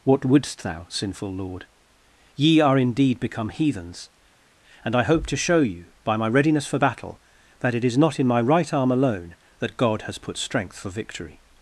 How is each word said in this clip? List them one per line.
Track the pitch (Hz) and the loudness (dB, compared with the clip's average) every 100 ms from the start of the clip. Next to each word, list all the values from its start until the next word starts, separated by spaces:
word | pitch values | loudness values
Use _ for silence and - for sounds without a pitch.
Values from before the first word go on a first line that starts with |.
What | 135 135 | 4 2
wouldst | 131 143 - - | 4 2 2 -10
thou, | 101 82 85 | -8 -10 -10
sinful | - 104 87 101 | -8 -6 -6 -8
lord? | 95 95 92 - _ _ _ _ _ _ | -8 -8 -10 -16 _ _ _ _ _ _
Ye | - 151 160 | 0 4 6
are | 147 135 | 6 4
indeed | 123 117 135 120 | 2 2 2 2
become | 117 - 110 | -4 -4 -8
heathens; | - 156 107 85 90 - _ _ _ _ _ _ - | -2 -2 -2 -12 -16 -20 _ _ _ _ _ _ -10
and | - | -2
I | 120 | 0
hope | 117 165 - | 2 0 0
to | 139 | -4
show | - 170 | 2 2
you, | 127 87 87 _ | 2 -2 -16 _
by | - 110 | -2 0
my | 110 | 2
readiness | 127 147 151 - | 2 4 2 0
for | |
battle, | 135 135 - 90 85 _ _ _ _ | 0 0 0 -14 -16 _ _ _ _
that | 123 | -2
it | 117 | 0
is | 123 123 | 2 4
not | 156 139 | 2 2
in | 127 | 2
my | 120 | 2
right | 117 165 151 | 4 2 2
arm | 151 127 | 0 0
alone | 127 135 98 85 - _ _ | 2 0 -2 -10 -20 _ _
that | 117 - | -8 0
God | 120 107 | 0 0
has | - - | -6 -12
put | - 87 | -10 -10
strength | - 131 92 - | -6 -6 -6 -10
for | 101 | -10
victory. | 98 - - 82 80 _ _ | -10 -10 -12 -14 -16 _ _